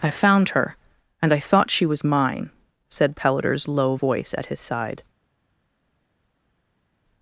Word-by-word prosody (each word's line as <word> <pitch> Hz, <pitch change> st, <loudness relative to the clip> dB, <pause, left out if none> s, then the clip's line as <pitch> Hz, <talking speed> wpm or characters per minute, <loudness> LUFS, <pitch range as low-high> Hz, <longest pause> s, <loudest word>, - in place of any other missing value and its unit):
"I 155 Hz, -, +2 dB
found 195 Hz, +4 st, +4 dB
her, -, -, -1 dB, 0.4 s
and 160 Hz, -2 st, +4 dB
I 145 Hz, -, +1 dB
thought 195 Hz, +7 st, +3 dB
she 180 Hz, -, +3 dB
was 150 Hz, -2 st, -2 dB
mine," 140 Hz, -3 st, 0 dB, 0.4 s
said 145 Hz, +1 st, -1 dB
Pelliter's 135 Hz, +2 st, 0 dB
low 135 Hz, -2 st, 0 dB
voice 130 Hz, -2 st, -2 dB
at -, -, -7 dB
his -, -, -9 dB
side. -, -, -7 dB
145 Hz, 135 wpm, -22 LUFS, 135-160 Hz, 0.4 s, found